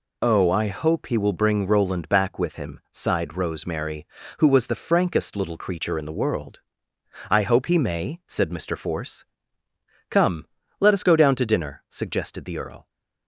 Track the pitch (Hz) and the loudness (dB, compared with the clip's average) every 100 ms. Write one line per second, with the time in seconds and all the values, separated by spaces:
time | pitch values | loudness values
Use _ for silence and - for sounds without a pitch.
0 | _ _ 120 107 90 95 107 98 160 165 | _ _ 2 4 4 2 -2 -2 0 0
1 | - 117 101 87 107 104 95 104 95 90 | -2 0 0 2 0 2 2 2 2 -2
2 | 82 101 95 - 82 - 73 69 _ - | 0 0 0 -2 -4 -4 -10 -12 _ -4
3 | - 87 78 87 87 80 - 80 78 78 | -2 -2 -2 -4 -4 -4 -6 -6 -6 -8
4 | - - - - 151 135 - 117 - 170 | -12 -20 -20 0 4 4 2 -6 0 0
5 | 180 107 - 101 85 82 - 87 - 80 | 2 0 -2 -4 -4 -4 -6 -6 -4 -4
6 | 76 82 143 98 73 - _ _ _ _ | -4 -4 -4 -4 -8 -18 _ _ _ _
7 | _ - - 104 98 120 131 170 110 85 | _ -20 0 0 4 2 4 2 2 -2
8 | 95 170 - - 90 85 - 82 87 80 | -4 -8 -4 -2 0 -2 -6 -6 -4 -4
9 | 127 - - _ _ _ _ _ _ _ | -6 -12 -14 _ _ _ _ _ _ _
10 | _ 202 143 80 - _ _ _ 202 202 | _ 2 2 0 -10 _ _ _ 2 4
11 | - 160 143 139 117 101 76 69 _ - | 2 6 6 4 2 0 -2 -10 _ -6
12 | 98 101 82 92 80 80 67 - _ _ | -4 -4 -4 -8 -8 -8 -8 -14 _ _
13 | _ _ | _ _